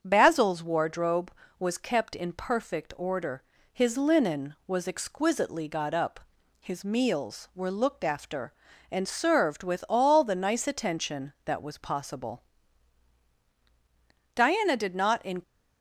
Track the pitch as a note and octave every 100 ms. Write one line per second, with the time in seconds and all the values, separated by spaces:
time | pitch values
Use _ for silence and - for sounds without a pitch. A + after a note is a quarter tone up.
0 | F#3+ G3+ C#4 - G#3 E3+ E3 D#3+ D#3+ E3
1 | E3+ F3 F3+ - - _ F3+ F3 - -
2 | A3 - F3 E3+ - A#3 - D#3+ - -
3 | F3+ F#3 E3 C3 _ _ _ - B3 A#3
4 | C#4+ E4 G#3+ D3 C#3 - - F#3 F3+ -
5 | - - D#4+ C4 F3 E3 D3+ D#3 D3+ E3
6 | C#3+ - - _ _ _ - F3+ G3 A3+
7 | B3+ D#3 A2 - - F3+ F#3 G3 C4 C4
8 | C4 D3 - C#3+ A#2 _ _ - _ F#3+
9 | F#3+ - E4 D#4 E3+ C#3+ F3+ F3+ - A3+
10 | C4+ D#4 A#3+ F#3 F#3+ A#3 - C#4 G#3 E3
11 | - D3 C#3 _ - C#3+ D3 - - D3
12 | C3+ C3+ A#2+ A#2 _ _ _ _ _ _
13 | _ _ _ _ _ _ _ _ _ _
14 | _ _ _ - A#3+ G#4 G4+ B3+ G3+ F3+
15 | G3+ A3+ G#3 F3+ _ _ _ _